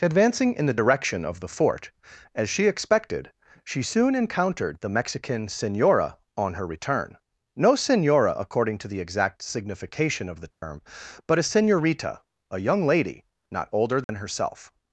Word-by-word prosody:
Advancing 235 +8 +4
in 150 - -1
the 130 -5 +1
direction 115 -7 +2
of 85 +1 -7
the 90 - -9
Fort, - - 0 0.4
as 110 -1 -2
she 200 +2 +2
expected, 215 - 0 0.3
she - - -4
soon 250 +4 +2
encountered 190 -7 -1
the - - -6
Mexican 115 +1 -3
senora 100 +1 +2 0.2
on - - -1
her 95 - -6
return; 80 -3 -4 0.4
no 245 +8 +6
senora 195 - +4
according 115 -4 -1
to 100 - -11
the 100 -2 -7
exact 95 +2 -2
signification 115 - -4
of 85 -2 -12
the 80 - -14
term, 75 -1 -14 0.5
but 160 - +4
a 170 - +3
senorita 180 -2 +2 0.3
a - - -6
young - - +1
lady, - - +1 0.3
not - - -5
older 120 +5 +2
than 125 -5 -7
herself. 105 -1 -6
130 Hz, 155 wpm, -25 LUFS, -, 0.5 s, no